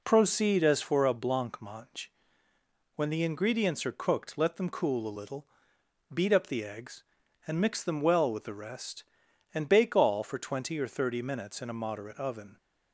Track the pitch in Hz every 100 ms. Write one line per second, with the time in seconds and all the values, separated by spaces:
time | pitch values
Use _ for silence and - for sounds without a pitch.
0 | - 220 214 - 214 196 160 143 - 143
1 | 135 117 123 131 120 - 104 110 - -
2 | - _ _ _ _ _ _ _ _ -
3 | 151 160 165 151 202 226 202 143 127 -
4 | - 139 - - 160 - 180 - 160 123
5 | 110 104 104 139 - _ _ _ _ _
6 | _ 131 196 196 - 123 104 107 123 -
7 | _ _ _ _ - 160 220 - - 156
8 | 151 175 139 107 - 104 107 123 - -
9 | - _ _ _ _ 160 151 202 233 202
10 | 123 101 - 127 - 135 127 160 123 -
11 | 127 120 123 131 101 - 120 113 110 107
12 | 104 107 135 113 104 - _ _ _